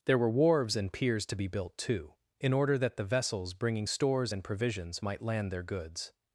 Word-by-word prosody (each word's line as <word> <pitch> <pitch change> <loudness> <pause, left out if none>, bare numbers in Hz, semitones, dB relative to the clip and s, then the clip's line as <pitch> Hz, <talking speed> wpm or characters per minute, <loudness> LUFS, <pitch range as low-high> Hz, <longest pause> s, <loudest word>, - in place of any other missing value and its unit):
There 130 - +6
were 120 -1 +4
wharves 135 -2 +5
and 100 -4 -2
piers 115 -7 0
to - - -4
be 100 -1 -3
built 95 -2 -6
too, - - -3 0.2
in 135 -1 +2
order 140 +1 +4
that 130 -2 0
the 110 - -2
vessels 105 -5 0
bringing 110 +2 -1
stores 130 -2 +1
and 100 -2 -5
provisions 100 -5 -3
might 100 -1 -4
land 110 -4 -2
their 90 -1 -5
goods. 90 -3 -6
110 Hz, 210 wpm, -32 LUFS, 95-130 Hz, 0.2 s, There